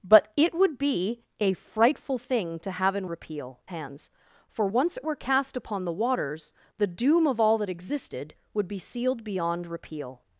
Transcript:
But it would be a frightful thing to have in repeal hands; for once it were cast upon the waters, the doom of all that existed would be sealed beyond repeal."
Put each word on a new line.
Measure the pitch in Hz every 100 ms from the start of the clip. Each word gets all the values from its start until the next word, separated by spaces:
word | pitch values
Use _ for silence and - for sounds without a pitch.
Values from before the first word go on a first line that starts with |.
But | 175 214 -
it | - 320
would | 330 381 277
be | 285 220 185 240 _ _
a | 202
frightful | 185 - - 240 - - 254
thing | - 254 170 165
to | 196
have | 175 190
in | 196
repeal | 185 170 - 151 127 - -
hands; | 175 143 139 - _ _ _ _
for | - 196
once | 214 339 -
it |
were | 311 294
cast | - 269 269 240
upon | - 202
the | 180
waters, | 165 240 247 143 156 - _ _ -
the | 202
doom | 175 254 330 320
of | 226
all | 214 220
that | 196
existed | 175 180 277 - 127 151 - _
would | 214 180
be | 202
sealed | - 240 254 247
beyond | 214 185 170 170 170
repeal." | 170 - 156 131 127 _